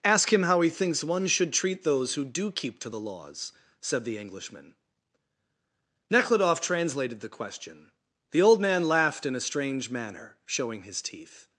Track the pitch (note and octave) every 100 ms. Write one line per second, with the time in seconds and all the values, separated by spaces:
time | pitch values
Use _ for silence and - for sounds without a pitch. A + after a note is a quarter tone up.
0 | G3+ G#3 - G#3 F3 F3 E3+ E3 F#3 D3+
1 | D3+ F3+ F#3+ - E3+ - F#3+ F#3+ D#3 C#3
2 | B2+ D3 C3+ A#2+ G3+ - B2+ - A#2 A2
3 | G#2+ F#2 D2 D2 - _ _ _ - C3
4 | A#2 G#2+ G#2 F#2+ - D2 C#2+ _ _ _
5 | _ _ _ _ _ _ _ _ _ _
6 | _ A#3 A#3+ A3 F3+ E3 - F3 E3+ C#3
7 | C3 A2 A2 - G#2 - - D2+ - _
8 | _ _ _ D#3 G3+ A3 G3 F#3 D#3+ D#3+
9 | D#3 - C#3 B2+ - D3 C#3 C3+ A2+ B2
10 | A2 F#2 A2+ _ - - A#2+ A2 F#2+ F#2
11 | - E2 E2 - _